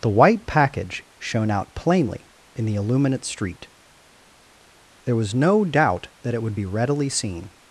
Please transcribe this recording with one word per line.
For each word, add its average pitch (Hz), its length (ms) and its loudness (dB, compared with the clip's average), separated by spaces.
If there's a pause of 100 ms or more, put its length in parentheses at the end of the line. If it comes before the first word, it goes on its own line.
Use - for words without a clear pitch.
The 123 80 2
white 156 380 6
package 139 580 0 (140)
shone 107 320 -2
out 98 240 -4
plainly 160 520 0 (280)
in 110 100 -4
the 107 100 -2
illuminate 127 480 0
street. - 440 -8 (1400)
There 123 100 0
was 110 200 -2
no 185 280 4
doubt 143 440 0 (160)
that 120 100 -4
it 113 100 -4
would 110 140 -4
be 104 120 -4
readily 127 440 -2
seen. 95 420 -6 (200)